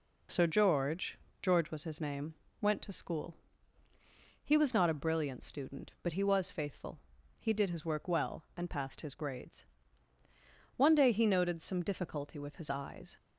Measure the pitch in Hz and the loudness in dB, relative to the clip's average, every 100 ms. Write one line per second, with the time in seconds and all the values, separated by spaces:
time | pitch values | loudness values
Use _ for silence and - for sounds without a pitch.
0 | _ _ - - 170 214 208 143 139 170 | _ _ -4 2 4 6 4 4 0 -2
1 | - - - _ - 175 160 151 165 151 | -6 -10 -20 _ 2 2 2 -4 -6 -4
2 | 147 143 151 - _ _ 208 208 - - | -4 -2 -6 -10 _ _ 0 0 -4 -6
3 | - 160 160 - _ _ _ _ _ _ | -4 -4 -4 -12 _ _ _ _ _ _
4 | _ - - _ - 302 294 220 175 151 | _ -20 -20 _ 0 2 4 4 2 2
5 | 160 160 147 131 - - 135 139 - _ | 0 0 -2 -4 -8 -8 -8 -8 -12 _
6 | 175 160 196 196 - - 147 - - - | -4 0 2 2 0 -4 -6 -6 -12 -12
7 | _ - - _ - 208 196 170 165 151 | _ -20 -20 _ -2 0 0 0 -2 -4
8 | - 165 127 160 _ - 175 147 135 - | 0 0 0 -4 _ -6 -4 -4 -4 -6
9 | 147 - 147 127 - - - _ _ _ | -10 -6 -6 -6 -10 -16 -20 _ _ _
10 | _ _ _ _ - - - - 285 302 | _ _ _ _ -20 -20 -20 2 6 6
11 | 262 196 220 185 175 165 - 180 180 190 | 6 4 4 4 2 -2 -4 -2 -2 -4
12 | 170 151 143 143 143 - 160 135 143 - | -4 -4 -6 -8 -10 -8 -4 -4 -4 -10
13 | 175 - _ | -14 -16 _